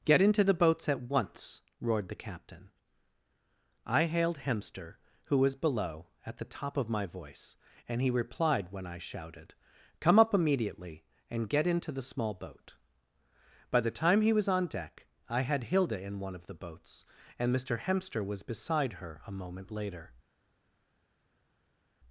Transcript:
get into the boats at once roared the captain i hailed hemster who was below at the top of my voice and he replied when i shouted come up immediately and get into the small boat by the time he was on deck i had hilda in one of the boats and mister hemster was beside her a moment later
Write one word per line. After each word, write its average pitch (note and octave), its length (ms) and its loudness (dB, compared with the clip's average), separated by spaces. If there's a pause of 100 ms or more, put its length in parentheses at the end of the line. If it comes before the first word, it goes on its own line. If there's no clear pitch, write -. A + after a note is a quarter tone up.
get D3+ 180 6
into G#3 220 6
the F#3+ 120 4
boats E3 340 2
at C3 120 -2
once B2 600 -4 (180)
roared A2 300 0
the G#2 60 -6
captain F2+ 560 -12 (1120)
i C3 200 2
hailed E3+ 340 0
hemster G2 560 -4 (300)
who C#3+ 120 4
was C3+ 180 4
below F#2+ 520 -2 (180)
at A2+ 120 -10
the - 80 -6
top - 300 -8
of A#2 140 0
my G#2 160 0
voice E2 500 -10 (320)
and A#2+ 140 -2
he C3 80 2
replied A#2+ 640 0
when F#2+ 160 -6
i F2 100 -8
shouted D#2+ 560 -10 (460)
come F3+ 180 6
up A3+ 160 6
immediately A2+ 680 0 (260)
and A#2 200 -2
get D3+ 180 2
into E3+ 240 0
the C3+ 100 -4
small A2+ 320 -2
boat F2+ 420 -14 (920)
by B2 100 4
the A2+ 120 2
time F#3 300 4
he A3 120 4
was G#3+ 140 2
on F#3 180 2
deck - 400 -8 (240)
i A#2+ 120 0
had C3 240 0
hilda B2 360 2
in G2+ 180 -6
one F#2+ 140 -6
of F2 140 -12
the F#2 80 -10
boats - 500 -12 (320)
and B2 160 2
mister B2+ 240 0
hemster F3+ 480 -2
was G2 180 -4
beside C#3 500 -2
her F2 340 -12
a G2+ 40 -8
moment F#2+ 380 -8
later G#2 440 -6 (2000)